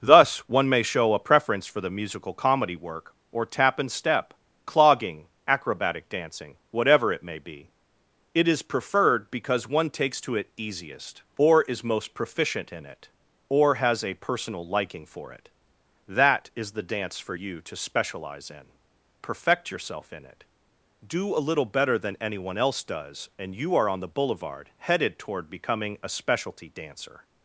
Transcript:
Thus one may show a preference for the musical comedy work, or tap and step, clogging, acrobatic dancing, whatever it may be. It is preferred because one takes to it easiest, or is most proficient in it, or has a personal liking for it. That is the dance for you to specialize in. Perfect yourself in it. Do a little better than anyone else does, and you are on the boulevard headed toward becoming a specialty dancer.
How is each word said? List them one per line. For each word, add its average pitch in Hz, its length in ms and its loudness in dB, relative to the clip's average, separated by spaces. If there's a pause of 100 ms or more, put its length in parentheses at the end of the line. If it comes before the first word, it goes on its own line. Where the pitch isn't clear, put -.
Thus 143 380 10 (100)
one 135 180 4
may 127 140 4
show 113 320 2
a 101 60 2
preference 117 480 2
for - 120 -8
the 92 120 -4
musical 95 420 -8
comedy 127 420 0
work, 82 380 -14 (180)
or 117 140 -4
tap 131 320 2
and 139 140 -4
step, - 420 -2 (320)
clogging, 117 640 4 (180)
acrobatic 95 640 -2
dancing, 82 480 -10 (140)
whatever 117 420 4
it 85 120 -6
may 82 140 -10
be. 73 340 -16 (600)
It 170 140 2
is 160 160 2
preferred 131 680 0
because 120 380 -4
one 156 220 0
takes 139 320 -6
to 123 140 -6
it 101 200 -6
easiest, 87 680 -12 (140)
or 156 260 6
is 110 200 -4
most 113 320 -4
proficient - 560 -6
in 82 140 -12
it, - 240 -20 (400)
or 143 260 4
has 117 300 0
a 95 100 -4
personal 98 500 -6
liking 90 400 -4
for 69 280 -14
it. - 160 -20 (580)
That 123 480 2
is 104 180 -8
the 104 100 -8
dance 95 360 -6
for - 160 -10
you 90 300 -10
to - 140 -16
specialize 78 720 -6
in. 71 160 -20 (560)
Perfect - 500 -2
yourself - 400 -12
in 73 140 -16
it. - 180 -20 (600)
Do 180 300 -4
a 147 100 0
little 151 200 2
better 131 320 2
than 98 220 -6
anyone 98 380 -6
else 131 260 -2
does, 73 540 -10
and 95 180 -10
you 165 200 -2
are 113 120 4
on 95 140 -2
the 90 60 -8
boulevard 85 680 -6
headed 160 400 -2
toward 90 320 -8
becoming 107 540 -6
a 98 60 -10
specialty - 580 -4
dancer. - 580 -16 (180)